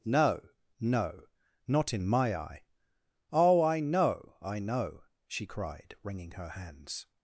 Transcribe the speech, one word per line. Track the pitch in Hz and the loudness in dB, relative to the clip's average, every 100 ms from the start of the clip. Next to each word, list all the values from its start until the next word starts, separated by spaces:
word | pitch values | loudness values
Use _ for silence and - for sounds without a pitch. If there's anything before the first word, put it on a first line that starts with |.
"No, | 113 135 143 80 - _ _ _ | 2 4 4 2 -6 _ _ _
no! | 113 123 87 - - _ _ _ - | 0 2 0 -6 -20 _ _ _ 0
Not | 143 151 | 0 0
in | 107 | -2
my | 92 120 123 | 0 2 0
eye." | 90 78 69 _ _ _ _ _ _ _ | -2 -6 -14 _ _ _ _ _ _ _
"Oh, | 156 175 180 | 4 6 6
I | 160 160 | 4 2
know, | 147 175 151 85 - _ | 0 2 2 0 -10 _
I | - 104 | -6 -4
know!" | 101 127 90 73 - _ _ | -2 -2 -2 -6 -20 _ _
she | - | -10
cried, | 104 104 87 73 - - | -8 -6 -6 -8 -16 -14
wringing | 101 95 85 | -10 -10 -10
her | 95 85 | -10 -10
hands. | 92 87 73 73 - - _ | -10 -12 -14 -14 -14 -14 _